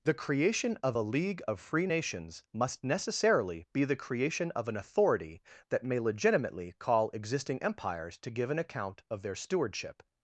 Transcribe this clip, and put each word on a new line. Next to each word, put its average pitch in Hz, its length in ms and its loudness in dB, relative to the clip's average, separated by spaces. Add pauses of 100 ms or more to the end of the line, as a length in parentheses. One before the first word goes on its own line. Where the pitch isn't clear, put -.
The 143 140 2
creation 202 640 2
of 123 160 2
a 113 60 2
League 165 440 0
of 107 140 -2
Free 175 300 0
Nations 127 580 -4 (100)
must 120 300 -2
necessarily 135 920 2
be 139 120 4
the 139 100 2
creation 147 560 -2
of 110 160 -2
an 110 80 -2
authority 98 680 2 (280)
that 120 160 0
may 123 160 0
legitimately 107 800 0
call 113 300 4
existing 127 520 -4
empires 87 600 -4
to 123 80 -8
give 120 200 -2
an 156 80 0
account 104 500 -6
of 101 140 -6
their 98 140 -4
stewardship. - 640 -4 (220)